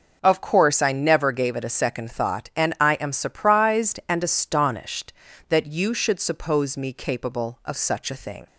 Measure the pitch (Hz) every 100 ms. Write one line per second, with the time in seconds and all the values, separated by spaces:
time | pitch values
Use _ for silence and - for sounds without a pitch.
0 | _ _ 190 185 - 202 151 - 139 135
1 | 151 156 139 127 123 120 117 - 123 -
2 | 113 - 107 95 - - 160 - 147 151
3 | 143 135 127 - 208 208 220 220 226 -
4 | - 170 170 - - 151 143 107 - -
5 | - _ - - _ 160 151 156 202 233
6 | - 190 - 151 - 151 143 139 135 127
7 | - 123 127 123 117 120 - 143 - 107
8 | - 127 - 101 -